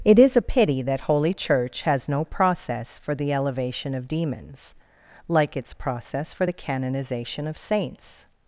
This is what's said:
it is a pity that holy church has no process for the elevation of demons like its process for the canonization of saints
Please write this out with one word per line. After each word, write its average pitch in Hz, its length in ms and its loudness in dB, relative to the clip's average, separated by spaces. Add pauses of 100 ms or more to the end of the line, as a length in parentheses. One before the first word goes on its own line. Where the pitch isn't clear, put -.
it 208 140 8
is 262 180 8
a 233 60 6
pity 151 400 2
that 135 200 -2
holy 151 300 2
church 127 520 0
has 143 260 0
no 143 160 0
process 147 760 -2
for - 140 -6
the 143 180 -2
elevation 135 640 -2
of 127 140 -6
demons 151 680 -6 (540)
like 156 280 2
its - 200 -8
process 135 580 -6
for 185 140 0
the 175 80 -2
canonization 131 960 -4
of 156 80 -8
saints - 680 -4 (220)